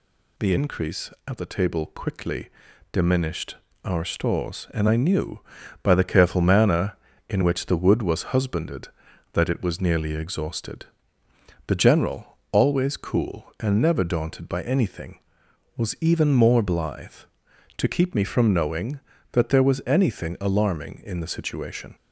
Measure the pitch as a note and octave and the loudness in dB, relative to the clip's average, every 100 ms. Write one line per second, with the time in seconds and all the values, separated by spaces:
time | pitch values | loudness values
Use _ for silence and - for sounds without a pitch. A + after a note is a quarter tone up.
0 | _ _ _ _ G2+ F2 D3 - D#2 - | _ _ _ _ 0 2 0 -4 -6 -6
1 | - - - B2+ F2+ - F#2 D#2+ D#2 - | -12 -14 -12 -8 -6 0 0 0 -4 -6
2 | - - - C#2 - _ - - _ G2 | -8 -6 -6 -6 -8 _ -20 -20 _ 0
3 | F2 F2+ D#2+ D#2 - - _ _ G#2+ F2 | 2 2 0 -4 -12 -14 _ _ -4 -4
4 | E2+ - B2 F2 - - - A2 G#2+ A2+ | -4 -4 -2 -2 -4 -10 -10 0 2 2
5 | D3 F#3 - G#2+ - - - - G2+ F2+ | 2 0 -2 -10 -18 -20 -20 -4 2 4
6 | F#2 G2+ F2+ F#2 F2 G2+ G#2+ E2+ G2+ - | 6 6 6 4 4 6 4 2 -2 -8
7 | _ _ - F#2+ F2 F2 - E2 F2+ A2+ | _ _ -6 0 0 0 -2 2 4 4
8 | G2 E2 - C3 C3 E2+ D#2 C2+ - _ | 2 -2 0 -2 -2 -6 -6 -10 -14 _
9 | - - _ - E2 D#2+ F2+ E2+ F2+ E2 | -20 -20 _ 0 0 0 -2 0 0 0
10 | D#2 D#2 D#2+ - D#2 - - - - _ | -2 -6 -6 -6 -6 -8 -10 -14 -16 _
11 | _ _ _ _ - - - F2+ A#2 D#3 | _ _ _ _ -20 -20 -4 2 4 4
12 | F#2 C2+ - _ _ G#2 C3+ C#3 C#3 - | 0 -4 -12 _ _ 2 2 2 -2 -6
13 | - G2 D2+ - - _ A2 G2+ D#3 D#3+ | -4 -2 -2 -8 -16 _ 0 2 2 2
14 | F2 F2 D#2+ - - F2+ E2 C3+ G#2+ - | 0 -2 -4 -8 -6 -6 -2 0 0 -4
15 | C2+ - _ _ _ _ _ - A2+ - | -14 -14 _ _ _ _ _ -6 -4 0
16 | D#3+ E3 D3 C3+ A#2 B2 G2+ E2+ D#2+ - | 0 2 4 6 6 4 2 -2 -2 -6
17 | F2 - - _ _ _ _ - - - | -14 -18 -20 _ _ _ _ -4 -4 0
18 | F3+ G#2+ G2 - A2+ F2+ D#2 D#2+ A2 C#3+ | 0 0 0 2 2 2 0 -4 -6 -8
19 | _ _ _ - - C3+ C3+ C3+ - D#3 | _ _ _ -2 2 2 2 0 0 2
20 | E3+ - E2 - G2+ G2 G#2 E2 E2 - | 2 0 -8 -2 0 2 0 -2 -8 -12
21 | - F2+ E2 - - D#2+ D2 - - - | -8 -6 -6 -8 -8 -8 -8 -10 -16 -20
22 | _ | _